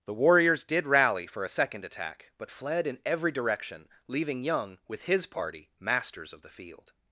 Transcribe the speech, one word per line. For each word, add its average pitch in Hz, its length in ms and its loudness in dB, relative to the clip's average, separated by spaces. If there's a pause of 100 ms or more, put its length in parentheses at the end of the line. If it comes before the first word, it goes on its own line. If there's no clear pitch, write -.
The 104 80 -8
warriors 165 500 6
did 156 240 -2
rally 120 400 4
for 98 180 -6
a 90 60 -4
second 110 360 -4
attack, 82 520 -12
but - 140 -12
fled 160 360 -4
in 135 180 -6
every 160 260 0
direction, 107 580 -2 (180)
leaving 135 360 -2
Young, 123 440 -2
with 107 160 -10
his 185 240 0
party, 80 520 -8
masters 101 520 -4
of 76 100 -18
the 90 80 -20
field. - 420 -18 (200)